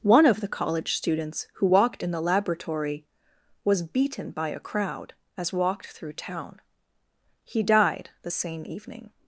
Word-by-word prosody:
One 235 +9 +9
of 220 -6 +5
the 200 - -2
college 165 -4 -1
students 160 -1 -2
who 195 - +3
walked 195 +6 +5
in 175 - -2
the 170 -1 -2
laboratory 160 -4 -1 0.6
was 200 -3 +3
beaten 260 - -2
by 160 0 -3
a - - -7
crowd 205 -2 -4 0.2
as 175 +1 -2
walked 180 +2 0
through 155 -2 -10
town. - - -8 0.8
He 225 - -1
died 215 0 +4
the 175 - -7
same 165 -2 -3
evening. 220 +1 -11
180 Hz, 155 wpm, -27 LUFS, 160-210 Hz, 0.8 s, One